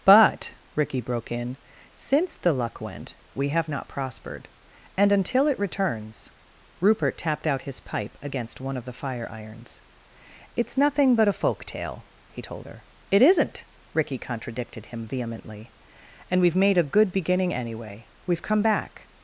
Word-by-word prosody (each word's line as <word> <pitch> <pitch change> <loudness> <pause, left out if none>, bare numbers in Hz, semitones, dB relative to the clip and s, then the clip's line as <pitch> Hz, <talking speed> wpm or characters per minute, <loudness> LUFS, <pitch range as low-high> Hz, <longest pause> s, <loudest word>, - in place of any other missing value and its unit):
"But," 210 +3 +7 0.2
Ricky 140 -4 0
broke 120 -1 -4
in, 120 +2 -4 0.4
"since 310 +5 +3
the 175 -3 +2
Luck 120 -3 -3
went - - -9 0.2
we 140 +1 -1
have 165 +1 +1
not 145 -2 -5
prospered. 135 -3 -6 0.5
And 200 +1 +5
until 200 +8 +4
it 285 -8 +1
returns" 145 - -2 0.5
Rupert 210 +4 +3
tapped 155 -1 -1
out 140 -4 0
his 140 - -3
pipe 105 - -6
against 130 -4 -4
one 135 0 -4
of 125 - -7
the 125 - -8
fire 125 -2 -5
irons. 110 +1 -8 0.7
"It's 240 +2 +1
nothing 285 -3 +5
but 220 -2 +5
a 200 - +4
folk - - -1
tale," - - -6 0.2
he - - -9
told - - -9
her. - - -14 0.3
"It 200 +5 +6
isn't!" 355 +7 +5 0.3
Ricky 145 -5 0
contradicted 115 -1 -6
him 115 -1 -8
vehemently. 115 -2 -7 0.6
"And 185 0 +3
we've 175 0 +4
made 195 0 +5
a 175 - +6
good 195 +6 +3
beginning 180 0 +1
anyway. 115 -2 -7 0.2
We've 175 -1 0
come 215 0 +2
back." 220 -1 0
145 Hz, 160 wpm, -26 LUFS, 120-200 Hz, 0.7 s, But